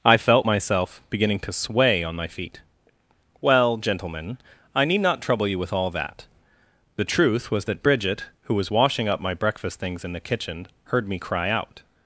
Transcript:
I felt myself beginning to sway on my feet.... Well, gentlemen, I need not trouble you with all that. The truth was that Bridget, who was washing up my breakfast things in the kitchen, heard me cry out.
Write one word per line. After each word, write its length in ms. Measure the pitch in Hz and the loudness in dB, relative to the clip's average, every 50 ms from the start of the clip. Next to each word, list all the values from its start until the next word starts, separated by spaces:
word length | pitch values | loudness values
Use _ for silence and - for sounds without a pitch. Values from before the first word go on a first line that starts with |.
| _ | _
I 120 | 117 113 | 6 6
felt 300 | 110 - - 117 127 - | 6 6 4 4 6 4
myself 580 | 110 104 101 - - 104 92 92 - - - _ _ | 2 0 0 0 0 0 0 0 -4 -8 -20 _ _
beginning 320 | - 101 107 104 104 98 | -2 0 0 0 0 -2
to 120 | - - 92 | -4 -8 -8
sway 520 | - - - 110 120 131 127 104 87 85 | -8 -8 -2 2 4 4 4 4 2 0
on 100 | 82 82 | -4 -4
my 140 | 85 82 82 | -6 -8 -8
feet.... 320 | - - 90 85 - - _ _ _ _ _ _ _ _ _ _ _ _ _ _ _ _ | -8 -10 -12 -12 -12 -20 _ _ _ _ _ _ _ _ _ _ _ _ _ _ _ _
Well, 360 | - 139 135 127 123 120 117 | 2 4 4 6 4 4 0
gentlemen, 640 | 113 104 113 101 90 98 85 80 80 80 90 127 - _ - - _ _ _ _ | 0 -2 -2 -2 -2 -4 -8 -8 -8 -8 -10 -10 -12 _ -20 -20 _ _ _ _
I 120 | 131 139 | -2 0
need 160 | 156 180 208 | 2 0 0
not 200 | 196 180 156 123 | 0 0 -2 -2
trouble 240 | - - 127 104 104 | 0 -2 0 0 2
you 140 | 101 98 90 | 0 0 -2
with 140 | 90 - 101 | -4 -2 -2
all 180 | 95 92 92 | -2 -2 -2
that. 340 | 85 82 73 - - - - _ _ _ _ _ _ _ _ _ _ _ _ _ _ | -4 -6 -6 -8 -10 -18 -20 _ _ _ _ _ _ _ _ _ _ _ _ _ _
The 80 | - 104 | -6 -4
truth 480 | - - - 170 127 107 123 - - | -2 2 2 4 4 2 0 -2 -2
was 140 | 113 104 - | -4 -2 -2
that 180 | - 98 - - | -4 -6 0 2
Bridget, 400 | 143 143 120 98 92 104 - - - _ _ _ | 2 2 2 0 -2 -4 -4 -8 -18 _ _ _
who 120 | - 113 | -2 -2
was 160 | 101 95 - | -2 -2 0
washing 400 | 104 110 127 139 - - 113 104 | 2 2 4 4 2 0 0 -2
up 120 | 98 - | -2 -2
my 120 | 92 92 | -2 -6
breakfast 460 | 90 87 - 107 - - - 90 - - | -4 0 -2 -2 -2 -2 -8 -8 -6 -6
things 260 | - 92 90 87 - | -6 -6 -6 -6 -8
in 80 | 87 | -8
the 80 | 87 87 | -8 -8
kitchen, 460 | _ - 123 113 - - 82 85 92 - _ _ _ - | _ -4 -4 -4 -4 -10 -10 -10 -12 -14 _ _ _ -2
heard 200 | - 123 107 98 | -2 -2 -2 -2
me 80 | 98 | -6
cry 320 | 85 - - 101 87 85 95 | -6 -4 -4 -2 -2 0 0
out. 320 | 110 107 - _ _ - _ _ _ _ _ | -2 -2 -4 _ _ -20 _ _ _ _ _